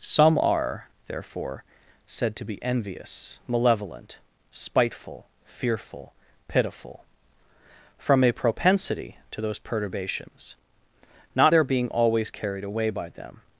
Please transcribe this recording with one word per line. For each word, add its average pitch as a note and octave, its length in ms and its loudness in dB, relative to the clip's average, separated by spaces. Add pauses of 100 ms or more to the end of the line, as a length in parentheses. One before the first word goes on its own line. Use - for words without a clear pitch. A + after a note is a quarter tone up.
Some D#3 360 6
are, D#2+ 460 0 (220)
therefore, D2 560 -8 (440)
said A2+ 300 -4
to - 60 -8
be G#2+ 200 -8
envious, - 840 -4
malevolent, A2 680 0 (320)
spiteful, - 760 -2 (180)
fearful, - 680 -6 (360)
pitiful, - 560 -4 (960)
from C3 240 4
a B2 80 6
propensity A#2 840 0 (120)
to - 120 -8
those G#2+ 180 -4
perturbations, - 960 -6 (800)
not D3 180 6
their D#3+ 120 6
being B2+ 260 2
always A2+ 420 2
carried G2 340 -4
away A2 240 -2
by F#2+ 220 -4
them. - 320 -14 (180)